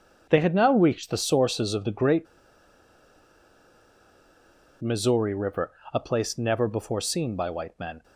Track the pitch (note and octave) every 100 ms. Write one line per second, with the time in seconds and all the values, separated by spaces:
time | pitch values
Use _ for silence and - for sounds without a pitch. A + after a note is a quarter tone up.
0 | _ _ _ D#3 E3 F3+ B3 B3 E3+ -
1 | - A#2 - C#3 B2+ - G#2+ G#2 G2+ G#2
2 | C3 E3 - _ _ _ _ _ _ _
3 | _ _ _ _ _ _ _ _ _ _
4 | _ _ _ _ _ _ _ _ A2+ A2+
5 | A2+ A#2+ G#2+ G2 G2+ - E2+ _ - A2+
6 | - A#2 G#2+ - A2+ A2+ A#2 A2 - G#2+
7 | - F3+ D3 F#2+ F2 E2 E2 _ E2+ D#2+
8 | _